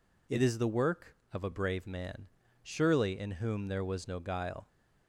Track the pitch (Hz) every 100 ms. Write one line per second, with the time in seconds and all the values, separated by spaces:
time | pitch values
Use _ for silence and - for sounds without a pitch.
0 | _ _ _ 123 127 113 117 113 143 175
1 | - _ _ 98 98 87 95 92 95 90
2 | 90 95 101 _ _ _ - - 160 151
3 | 101 98 101 90 113 104 98 95 95 92
4 | - 90 90 90 90 92 - _ _ _